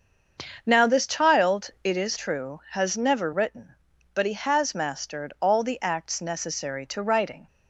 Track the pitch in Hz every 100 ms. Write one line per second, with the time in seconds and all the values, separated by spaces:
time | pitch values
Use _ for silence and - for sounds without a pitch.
0 | _ _ _ - - - - 233 233 262
1 | - - 311 294 180 202 - _ 190 180
2 | 202 - - 147 131 151 - 196 190 202
3 | 247 262 165 156 214 240 - _ _ _
4 | _ - 202 208 277 294 285 175 151 135
5 | - 147 147 - 185 220 233 247 185 165
6 | - - 170 170 170 - 143 135 135 202
7 | 202 220 180 - - _